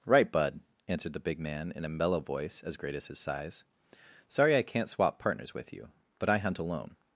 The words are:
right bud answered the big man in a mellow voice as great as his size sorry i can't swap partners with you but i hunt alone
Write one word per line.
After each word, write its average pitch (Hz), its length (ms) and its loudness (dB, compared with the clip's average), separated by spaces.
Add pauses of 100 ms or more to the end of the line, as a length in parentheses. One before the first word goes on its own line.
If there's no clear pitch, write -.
right 127 260 6
bud 76 300 2 (260)
answered 85 260 -2
the 78 60 -6
big 80 200 -2
man 78 360 -6
in 82 100 -6
a 78 40 -6
mellow 82 300 2
voice 71 440 -6
as 80 140 -8
great 71 180 -6
as 69 120 -8
his 73 120 -10
size 73 440 -8 (640)
sorry 147 280 4
i 127 80 4
can't - 260 -2
swap - 300 2
partners - 340 -2
with - 180 -10
you - 180 -14 (300)
but - 100 2
i 104 100 4
hunt 95 200 -2
alone 82 360 -4 (200)